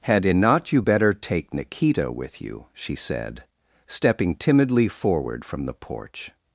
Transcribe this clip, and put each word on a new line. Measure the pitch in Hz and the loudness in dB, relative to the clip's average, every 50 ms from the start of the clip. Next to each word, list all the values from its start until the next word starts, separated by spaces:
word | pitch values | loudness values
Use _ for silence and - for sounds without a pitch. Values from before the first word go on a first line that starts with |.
Had | - - 110 101 92 | 2 2 2 2 4
it | 95 90 | 4 4
not | 90 104 113 135 165 - - | 4 4 4 4 2 0 0
you | 156 135 | 0 2
better | 101 110 104 104 110 104 98 | 4 4 2 4 4 2 2
take | - - - 98 85 - _ - | 0 -4 -4 -4 -4 -4 _ -8
Nikita | 71 67 _ - - 160 151 - - 71 62 | -8 -8 _ -4 0 0 0 2 0 -2 -4
with | 60 60 64 - - - | -4 -8 -10 -12 -12 -12
you?" | - - 55 57 65 _ _ | -12 -12 -12 -14 -16 _ _
she | - - - 71 | -14 -8 -8 -8
said, | - - - 73 58 57 55 58 - - _ _ _ _ _ _ _ _ | -8 -6 -6 -6 -6 -6 -8 -12 -16 -20 _ _ _ _ _ _ _ _
stepping | - - - - 123 113 - 101 87 82 | -10 -6 0 2 2 2 2 0 0 0
timidly | - - 160 143 139 139 127 123 120 120 | 0 2 4 4 4 4 4 4 2 2
forward | 98 - - - 104 87 78 65 60 58 60 - | 2 -2 -2 0 0 0 0 -2 -4 -8 -10 -10
from | - - 71 69 | -10 -8 -6 -6
the | 65 62 | -8 -8
porch. | _ - - 62 55 52 - - - - - _ _ _ _ | _ -12 -10 -10 -10 -10 -14 -16 -18 -18 -18 _ _ _ _